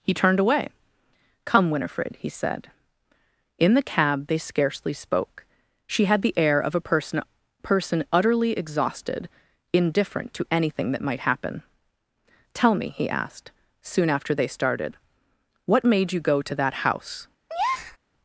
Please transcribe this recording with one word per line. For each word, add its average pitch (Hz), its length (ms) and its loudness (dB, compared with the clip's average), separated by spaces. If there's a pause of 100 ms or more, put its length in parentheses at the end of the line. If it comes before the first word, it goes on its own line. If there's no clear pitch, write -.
He 185 140 0
turned 185 240 4
away. 226 300 2 (760)
"Come, 185 240 4
Winifred," - 500 -4
he - 100 -8
said. - 420 -6 (880)
In 185 160 6
the 269 80 4
cab 143 440 0
they 160 120 0
scarcely - 540 -2
spoke. - 520 -4 (400)
She - 200 0
had 196 180 2
the 226 120 0
air 151 240 4
of 151 160 -4
a 170 60 0
person - 400 -2 (400)
person 175 500 -2
utterly 233 420 2
exhausted, 151 760 -4 (420)
indifferent 175 600 0
to - 160 -6
anything 156 440 0
that - 80 -4
might 123 180 -4
happen. - 420 -2 (960)
"Tell 226 180 4
me," - 160 -2
he - 180 -4
asked, - 440 -6 (320)
soon 170 260 0
after 143 240 -2
they 139 140 0
started, 123 500 -4 (680)
"what 220 180 2
made 196 280 2
you 180 80 -2
go 147 220 2
to 143 140 -6
that 135 260 -2
house?" - 460 -4 (960)